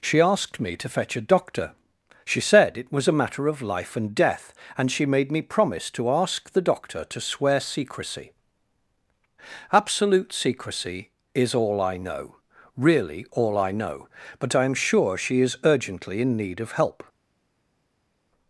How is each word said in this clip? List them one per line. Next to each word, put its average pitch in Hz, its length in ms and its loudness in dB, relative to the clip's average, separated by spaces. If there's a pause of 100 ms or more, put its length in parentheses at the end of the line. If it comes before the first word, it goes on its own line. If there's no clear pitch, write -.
She - 180 2
asked 185 400 2
me 98 180 -4
to - 120 -8
fetch - 300 -4
a 120 40 -4
doctor. 110 520 0 (520)
She - 160 -2
said 170 360 6
it 123 160 -10
was 143 160 2
a 156 100 2
matter 139 280 -2
of 151 140 -4
life 95 360 -6
and 107 180 -4
death, - 380 0 (240)
and 131 140 0
she 151 140 -2
made 135 260 2
me 156 100 0
promise 147 500 -2
to 120 180 -4
ask 170 420 -2
the - 100 2
doctor - 440 -4
to - 160 -12
swear 139 400 0
secrecy - 720 -10 (1400)
absolute 202 600 2
secrecy. 98 800 -4 (220)
is 123 220 2
all 104 260 2
I 92 160 0
know 76 400 -8 (400)
really 120 540 2
all 110 260 0
I 95 140 0
know. 92 360 -6 (320)
But 131 160 -2
I 131 100 6
am 135 100 0
sure 123 420 0
she 127 240 0
is 127 220 2
urgently 104 580 0
in 127 160 0
need 98 240 -4
of 113 120 -8
help." - 300 -2 (1500)